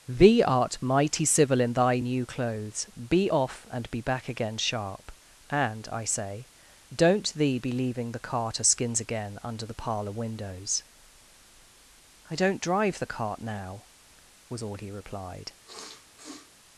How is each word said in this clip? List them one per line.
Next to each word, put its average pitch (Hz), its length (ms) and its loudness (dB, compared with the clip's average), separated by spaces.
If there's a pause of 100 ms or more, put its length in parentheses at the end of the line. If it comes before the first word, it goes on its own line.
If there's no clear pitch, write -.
"Thee 190 340 10
art 127 400 2
mighty 143 440 2
civil 135 360 6
in 120 120 2
thy 123 260 4
new 127 280 -2
clothes. 110 600 -6 (220)
Be 190 200 4
off, - 420 0
and 123 200 -6
be 113 120 -4
back 131 260 -2
again 110 300 -4
sharp; 101 520 -4 (380)
and, 110 420 0
I 113 140 -6
say, 104 420 -6 (480)
don't 185 380 4
thee 143 260 2
be 127 140 -4
leaving 123 400 -2
the - 60 -8
cart 113 420 -4
o' - 20 -2
skins 117 380 0
again 107 420 -6
under 113 220 -8
the 110 80 -10
parlour 104 400 -4
windows." 107 720 -6 (1500)
"I 165 40 -4
don't 185 260 2
drive 190 380 0
the 127 80 -2
cart 107 340 -6
now," 101 440 -8 (680)
was 120 120 -8
all 104 140 -6
he 98 140 -10
replied. 98 640 -12 (1300)